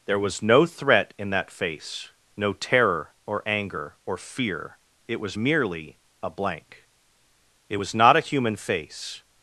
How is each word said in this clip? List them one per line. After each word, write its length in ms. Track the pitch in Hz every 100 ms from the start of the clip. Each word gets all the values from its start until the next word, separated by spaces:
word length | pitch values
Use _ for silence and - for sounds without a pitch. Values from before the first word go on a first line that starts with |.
There 140 | - 101
was 220 | 101 -
no 240 | 107 123
threat 480 | 170 - 139 110 - -
in 120 | 98
that 200 | 98 -
face, 580 | - 92 76 - - - _ _ -
no 160 | 104
terror 600 | 95 - 127 113 82 73 _
or 180 | - 104 107
anger 480 | 104 98 85 73 _
or 120 | - 90
fear. 600 | - - 117 85 71 - _ _ -
It 140 | 113
was 160 | 101
merely 640 | 104 123 156 113 82 78 - _ _
a 80 | 90
blank. 540 | 92 98 82 _ - _ _ _ _ _ _ _ _ _
It 80 |
was 200 | 101 98
not 220 | 110 120 156
a 40 |
human 360 | - 143 117 101
face. 680 | - 92 73 - - - _ _